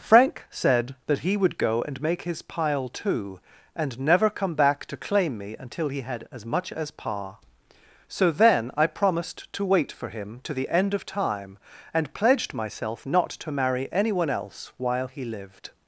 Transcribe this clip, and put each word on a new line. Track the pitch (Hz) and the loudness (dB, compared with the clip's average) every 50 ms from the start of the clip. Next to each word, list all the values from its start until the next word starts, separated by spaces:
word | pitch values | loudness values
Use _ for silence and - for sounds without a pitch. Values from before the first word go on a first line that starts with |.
Frank | - - 220 233 269 - - - - _ | 6 8 8 8 8 8 0 -8 -18 _
said | - - - 151 127 120 120 123 131 _ _ | -10 0 2 4 4 4 2 -2 -10 _ _
that | - 147 117 | -2 -2 0
he | 120 180 202 | 2 -2 0
would | 202 196 175 - - | 2 2 0 2 2
go | - 113 113 117 - | 0 2 2 0 0
and | - 139 113 | -2 -6 -4
make | 143 156 175 - - | -2 -2 -2 -2 -4
his | 175 165 - | -8 -8 -8
pile, | - - - 170 160 151 147 139 131 127 | -10 -10 -4 -2 -2 0 0 -2 -4 -6
too, | - - - 208 165 120 101 98 95 90 _ _ - - _ _ _ | -8 -6 -4 -2 -2 -2 -4 -6 -10 -12 _ _ -20 -20 _ _ _
and | - 156 139 120 120 | -4 -4 -4 -4 -2
never | 135 147 170 180 214 208 | 4 4 4 6 4 0
come | - - 202 180 160 | 0 -2 -4 -4 2
back | 143 147 139 143 - - | 4 4 4 4 0 -6
to | - 147 | -12 -12
claim | - - - 202 202 185 156 123 | -12 -6 0 0 2 2 0 -2
me | 104 101 104 107 - | -6 -8 -8 -10 -10
until | 135 123 - - 160 143 | -12 -10 -6 -4 -4 -2
he | 135 139 | -2 -4
had | 117 - 127 117 - - | -6 -6 -8 -8 -8 -12
as | - 113 104 | -14 -12 -6
much | 113 131 175 180 - - | -2 -2 -2 -2 -4 -6
as | - 156 151 | -6 -6 -6
Pa. | _ - - 120 107 101 101 95 101 _ - - _ _ _ _ - _ _ - _ _ _ | _ -8 -6 -4 -4 -4 -6 -8 -10 _ -20 -20 _ _ _ _ -20 _ _ -20 _ _ _
So | _ - - 190 175 | _ 0 2 2 2
then | 151 151 214 233 185 123 113 131 - | 6 6 6 6 6 4 0 -2 0
I | 147 156 | 0 0
promised | 170 _ - 202 196 170 165 175 - - - - _ - | 0 _ 0 2 2 2 0 -4 -6 -10 -14 -16 _ -6
to | - 202 | -4 2
wait | 185 196 180 147 - | 2 4 2 2 0
for | - - - 101 | -6 -10 -10 -8
him | 101 113 101 101 113 127 _ | -6 -8 -8 -8 -10 -12 _
to | - 143 | -6 -4
the | 127 - - | -4 -2 0
end | - 180 196 202 196 | 0 0 2 2 -2
of | 190 - | -4 -6
time | - - 208 185 127 107 101 98 95 95 _ _ - - - - - - | -6 -4 -2 -2 -2 -2 -4 -6 -12 -16 _ _ -20 -20 -20 -20 -2 -2
and | 165 156 - _ | -2 -2 -2 _
pledged | - 202 240 269 233 - - - | 2 4 4 4 4 0 -6 -4
myself | 120 110 104 - - 123 110 113 - - | -4 -4 -4 -4 -6 -6 -6 -6 -6 -4
not | 131 151 185 - - | 2 2 2 2 2
to | - - - 160 | -6 -10 -8 -6
marry | 143 143 131 131 127 127 135 - | -2 0 0 0 0 -2 -4 -2
anyone | - 185 214 226 202 180 170 147 | -2 0 0 0 0 0 0 0
else | 123 101 104 104 - - - - _ | -2 -4 -4 -8 -12 -16 -16 -16 _
while | - 127 123 123 127 131 | -4 -2 -2 0 -2 -4
he | 131 - - 127 | -6 -6 -8 -8
lived. | 117 110 101 98 95 - - - - _ _ _ | -6 -6 -8 -10 -14 -18 -20 -20 -20 _ _ _